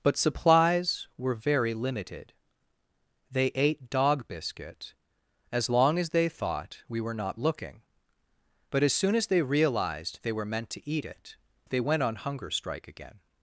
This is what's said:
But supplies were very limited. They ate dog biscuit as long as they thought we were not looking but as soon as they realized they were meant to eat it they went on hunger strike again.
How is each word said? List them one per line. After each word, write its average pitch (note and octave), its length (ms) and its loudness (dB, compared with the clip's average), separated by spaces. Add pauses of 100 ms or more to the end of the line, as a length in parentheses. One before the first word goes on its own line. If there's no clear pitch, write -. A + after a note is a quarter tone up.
But C#3+ 140 2
supplies E3 880 4 (100)
were B2+ 180 -2
very A#2 380 0
limited. A2 600 -6 (960)
They C3 240 2
ate C#3 340 0
dog C#3 380 2
biscuit - 680 -12 (580)
as A#2+ 180 -2
long C3 300 4
as E3+ 100 -4
they E3 200 2
thought D#2+ 580 -6
we A2+ 140 -4
were A2+ 120 -6
not G2+ 260 -4
looking A#2 420 -4 (920)
but C#3 120 2
as C#3+ 100 4
soon G3 220 2
as A#3 120 0
they F3+ 140 4
realized A#2+ 840 0
they A2+ 100 -2
were G#2+ 120 -2
meant A2 240 -4
to - 200 -10
eat D3+ 160 -2
it - 320 -16 (320)
they B2+ 120 0
went D3 220 2
on A2+ 120 0
hunger C3 340 -6
strike - 380 -6
again. D#2+ 320 -16 (240)